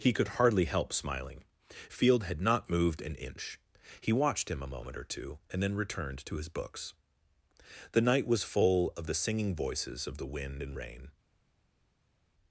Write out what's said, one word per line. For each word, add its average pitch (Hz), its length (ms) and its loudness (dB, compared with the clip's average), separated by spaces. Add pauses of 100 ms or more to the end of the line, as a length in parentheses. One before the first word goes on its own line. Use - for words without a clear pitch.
He 127 120 6
could 110 160 2
hardly 110 360 6
help 78 280 0
smiling. 67 500 -6 (260)
Field - 540 2
had 85 180 -4
not 113 300 2
moved 85 320 2
an - 100 -6
inch. - 480 -10 (400)
He - 100 0
watched 135 380 2
him 71 140 -4
a 65 100 -6
moment 62 240 -8
or 62 60 -8
two 67 340 -8 (140)
and 92 100 0
then 98 140 0
returned 80 520 -4
to 78 120 -4
his 73 100 -6
books. - 460 -8 (960)
The 113 100 4
night 123 240 4
was 113 200 2
full 92 500 4
of 80 120 -6
the - 120 -2
singing 107 380 0
voices 67 500 -4
of 65 100 -8
the 67 140 -4
wind 69 320 -6
and 69 160 -6
rain. 62 360 -12 (1400)